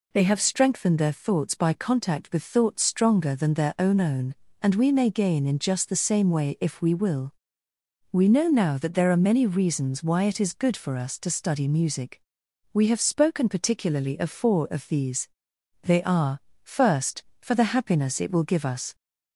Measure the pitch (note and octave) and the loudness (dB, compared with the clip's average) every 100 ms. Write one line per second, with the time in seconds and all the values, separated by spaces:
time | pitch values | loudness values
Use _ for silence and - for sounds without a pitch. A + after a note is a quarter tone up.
0 | _ G3+ F#3 G#3 - - C4+ B3 F#3 D#3+ | _ 0 2 2 -2 2 2 2 0 2
1 | D3+ D3 - F3 C#3 - E3 D#3 - B3+ | 0 -2 -2 -2 -2 -2 -2 0 -2 -2
2 | - D3+ - D#3+ - A#3+ A3+ - - - | 0 -4 -4 -6 -2 0 0 -2 -4 0
3 | A3+ G#3 D3+ C3+ D3+ D#3 D3+ - F#3+ G3 | 2 2 0 -2 0 0 -2 0 0 2
4 | E3+ C3 C3 - - _ G#3 F#3+ C4+ C4+ | 0 -2 -4 -8 -20 _ 0 2 2 2
5 | A#3+ F#3+ G3 D#3 C#3 C#3+ - F#3+ - F#3+ | 0 0 0 0 0 -2 -2 -4 -2 -4
6 | - G#3 F#3+ D#3+ C#3+ - E3+ - E3+ E3+ | 0 2 2 0 -2 -2 -6 -2 -2 0
7 | G#3 C#3 C3+ _ _ _ _ _ _ _ | -2 -2 -6 _ _ _ _ _ _ _
8 | _ F#3 G3 B3+ E4+ C4 F3 C#3 E3 E3+ | _ 2 6 6 4 2 2 0 -2 2
9 | F3+ F3 F#3 A#3+ A#3+ F3+ F#3 D#3 C3 C3 | 2 4 4 2 2 2 0 0 -4 -4
10 | D#3+ F3 G3+ G3+ F#3+ - C4 - - C3 | -2 0 0 -2 -4 -2 -2 -2 -6 -6
11 | B2+ - F3+ - - D3 C#3+ D#3 E3 C3+ | -6 -8 -6 -6 -4 -2 0 0 0 -4
12 | B2+ - _ _ _ _ _ G#3 G#3+ A#3 | -10 -14 _ _ _ _ _ 0 2 2
13 | - - D4+ - A#3 F3+ - A3+ F3 D3 | -2 2 2 2 -2 0 -2 -2 -2 -2
14 | C3+ C#3 E3+ - A#3+ F#3 C#3 D3+ - D3+ | -4 -4 -6 -2 0 0 -2 -6 -4 -2
15 | C3 B2+ - _ _ _ _ _ - F3 | -2 -6 -10 _ _ _ _ _ 0 0
16 | F3 F3 C#3 C#3 _ - - - B3 C#3 | 2 0 0 -4 _ -20 -10 2 2 2
17 | - - - _ - A#3 G#3+ B3+ - E3 | -2 -10 -20 _ -4 0 2 0 0 0
18 | C3+ - F3 F3 D#3 F3 C#3+ B2+ - - | 0 -4 -2 -2 0 -2 -2 -6 -10 -14
19 | _ _ _ | _ _ _